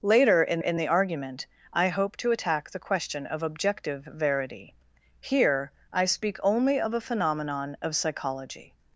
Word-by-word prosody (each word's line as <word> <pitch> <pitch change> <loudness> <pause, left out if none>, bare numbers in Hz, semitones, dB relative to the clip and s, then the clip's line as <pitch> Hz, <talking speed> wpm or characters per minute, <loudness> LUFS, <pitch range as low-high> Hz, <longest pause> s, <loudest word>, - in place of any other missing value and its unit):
Later 215 -3 +7
in 165 0 +1
in 165 0 -1
the 165 -2 0
argument 160 -7 0 0.3
I 180 +2 +3
hope 195 +2 -1
to 240 - 0
attack 160 -10 -1
the 185 - -7
question 165 -8 -3
of 155 +1 -5
objective 155 -3 -2
verity; 145 -4 -3 0.5
here 145 - +2 0.2
I 185 0 +3
speak 200 +2 0
only 250 +7 +3
of 220 +1 -1
a 235 - -2
phenomenon 150 - -2
of 160 -1 -2
psychology. 135 -5 -3
165 Hz, 155 wpm, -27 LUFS, 145-200 Hz, 0.5 s, Later